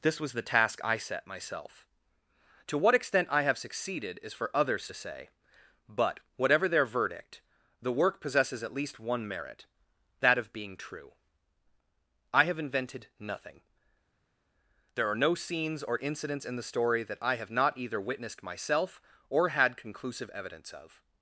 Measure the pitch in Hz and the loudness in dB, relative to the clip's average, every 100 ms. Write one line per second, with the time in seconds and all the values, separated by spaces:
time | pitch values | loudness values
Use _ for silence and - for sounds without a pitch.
0 | 160 156 147 120 - 120 110 - 110 113 | 2 0 -4 -4 2 4 4 2 -2 -2
1 | - 92 - 95 - 85 - - _ _ | -2 -8 -8 -12 -8 -10 -10 -20 _ _
2 | _ _ _ _ _ - - 147 196 247 | _ _ _ _ _ -20 -4 4 6 6
3 | - 190 175 143 143 127 - - - 180 | 4 2 4 4 4 2 -4 -8 -6 -6
4 | 101 90 - - 113 139 135 104 - 95 | -6 -8 -12 -6 0 2 2 0 -4 -10
5 | 95 67 67 _ _ - - _ - 110 | -10 -10 -14 _ _ -20 -20 _ -8 0
6 | 107 - _ - 127 151 180 160 123 120 | 0 0 _ -2 4 4 4 4 4 2
7 | 101 85 - - _ _ _ _ 123 123 | 0 -2 -14 -20 _ _ _ _ -2 2
8 | 180 - 147 135 135 120 113 127 143 - | 2 2 0 2 2 -2 -6 -4 -6 -6
9 | 113 120 107 90 67 55 - _ _ _ | -2 -2 -2 -6 -8 -14 -20 _ _ _
10 | _ _ 127 123 110 113 104 92 - 87 | _ _ 4 4 0 -10 -10 -10 -12 -12
11 | 69 _ _ _ _ _ _ _ _ _ | -14 _ _ _ _ _ _ _ _ _
12 | _ _ _ 127 156 160 147 131 127 123 | _ _ _ 6 6 2 0 -2 -2 -10
13 | - _ 104 101 - 71 _ _ _ _ | -14 _ -8 -8 -10 -20 _ _ _ _
14 | _ _ _ _ _ _ _ _ _ - | _ _ _ _ _ _ _ _ _ 0
15 | 110 107 147 175 - 165 156 156 120 120 | 0 2 2 2 -4 -4 -4 -4 -2 -2
16 | 135 151 147 143 123 123 - 123 120 117 | -2 -4 -4 -6 -6 -8 -4 0 2 2
17 | 110 104 120 123 101 117 139 135 120 107 | -2 -4 -2 -2 -2 0 0 0 -4 -4
18 | 98 139 113 - 95 90 - 151 185 - | -4 -6 -6 -10 -10 -10 -2 0 0 -8
19 | _ _ _ 139 175 143 127 123 113 101 | _ _ _ 2 2 4 2 2 -14 -8
20 | 131 113 107 101 92 80 - 76 80 - | -8 -8 -10 -8 -10 -12 -14 -16 -18 -20
21 | _ _ | _ _